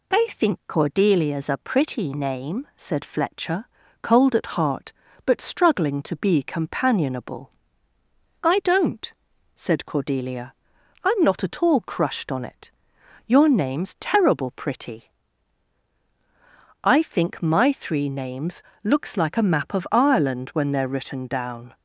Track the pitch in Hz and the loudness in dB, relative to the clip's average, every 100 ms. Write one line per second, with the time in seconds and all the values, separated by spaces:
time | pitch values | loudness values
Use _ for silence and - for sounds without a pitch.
0 | _ 403 453 - 208 185 - 175 147 - | _ 0 0 0 -2 -2 -2 0 0 2
1 | 208 190 151 143 135 139 - 262 302 - | 4 4 2 -2 -4 -6 -2 -2 0 -2
2 | 156 143 139 131 135 202 285 _ - 147 | -4 -2 -4 -4 -6 -8 -8 _ -4 -4
3 | - - 139 - - 175 - _ _ _ | -4 -4 -4 -4 -6 -6 -8 _ _ _
4 | - 240 269 226 - - 151 131 - _ | 2 4 4 0 -2 -2 -2 -2 -10 _
5 | _ _ - 240 - - 349 - 151 139 | _ _ -2 0 -2 2 2 4 0 -2
6 | - 156 202 160 - 170 160 - 262 214 | -6 -2 2 2 0 -6 -6 -2 0 2
7 | 139 127 - 120 135 _ _ _ _ _ | 0 -4 -8 -14 -14 _ _ _ _ _
8 | _ _ _ _ 320 392 - 370 320 226 | _ _ _ _ 0 2 2 2 2 -2
9 | - _ _ _ _ - - 156 - 147 | -12 _ _ _ _ -10 -2 -2 0 -4
10 | 139 135 127 123 123 _ _ _ _ _ | -2 -4 -4 -8 -10 _ _ _ _ _
11 | 359 453 269 190 180 - 339 285 - - | -2 2 2 2 -4 0 2 2 0 -2
12 | 147 - - 131 123 _ - _ _ _ | -2 -2 -6 -6 -6 _ -20 _ _ _
13 | _ - - 254 311 233 135 135 190 - | _ -20 2 4 6 4 2 -2 -6 -8
14 | - 403 339 151 127 - - 131 - 113 | 0 4 4 2 -2 -4 -6 -6 -10 -12
15 | _ _ _ _ _ _ _ _ _ _ | _ _ _ _ _ _ _ _ _ _
16 | _ _ _ _ _ - _ _ 190 277 | _ _ _ _ _ -20 _ _ 2 4
17 | 320 - 170 - 160 165 262 269 - 147 | 4 0 0 0 0 4 2 0 -4 -2
18 | 143 135 131 127 160 - _ _ 202 294 | -2 -4 -6 -4 -6 -6 _ _ -2 -2
19 | - - 208 - 208 156 - 190 - 226 | -2 -2 0 2 2 2 0 -6 0 2
20 | 285 247 139 127 127 160 143 139 131 135 | 4 4 2 -2 -4 -2 0 0 -2 -4
21 | - 135 127 135 123 120 120 _ | -6 -8 -6 -6 -6 -10 -14 _